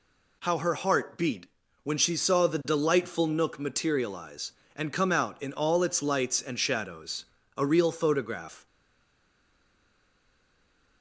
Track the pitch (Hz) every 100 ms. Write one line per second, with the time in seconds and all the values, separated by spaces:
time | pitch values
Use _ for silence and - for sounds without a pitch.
0 | _ _ _ _ 175 170 170 - 190 165
1 | - - 170 101 - _ _ _ 139 151
2 | - 165 - 180 175 151 - 151 156 180
3 | 175 - 165 156 160 - 143 - 160 143
4 | 113 92 78 73 - _ _ - 156 175
5 | 190 165 117 - 135 147 151 175 175 -
6 | 147 143 127 - 139 120 - 120 95 82
7 | 78 - - _ _ - 139 170 165 160
8 | 160 139 113 95 82 - _ _ _ _
9 | _ _ _ _ _ _ _ _ _ _
10 | _ _ _ _ _ _ _ _ _ _